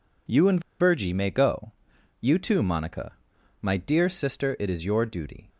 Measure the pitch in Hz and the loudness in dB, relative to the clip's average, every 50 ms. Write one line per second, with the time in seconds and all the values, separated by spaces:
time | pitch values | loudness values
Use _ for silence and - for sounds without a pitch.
0 | _ _ _ _ _ - 110 135 175 196 185 175 - _ _ _ 180 180 175 131 | _ _ _ _ _ 0 2 4 4 4 2 0 -2 _ _ _ 2 2 2 2
1 | 101 87 90 95 98 98 - - 139 117 71 - - - _ _ _ _ _ _ | 0 -2 0 0 -2 0 2 2 2 2 2 -4 -10 -16 _ _ _ _ _ _
2 | _ _ _ _ - 127 151 190 185 - 214 180 113 90 85 80 78 82 - - | _ _ _ _ 0 2 2 2 2 0 0 2 2 2 0 0 -2 -4 -6 -8
3 | - - - _ _ _ _ _ _ _ _ _ - 101 98 95 - - 151 165 | -10 -10 -12 _ _ _ _ _ _ _ _ _ -2 -2 -2 -2 0 0 2 2
4 | 180 180 180 - - 135 - - 139 135 127 - 101 98 90 82 80 95 104 113 | 2 0 0 -2 -2 -4 -2 -2 -2 -4 -2 -2 -2 -4 -4 -4 -2 0 0 0
5 | 117 110 110 87 78 - - - - - _ | 0 -2 -4 -8 -8 -8 -12 -16 -20 -20 _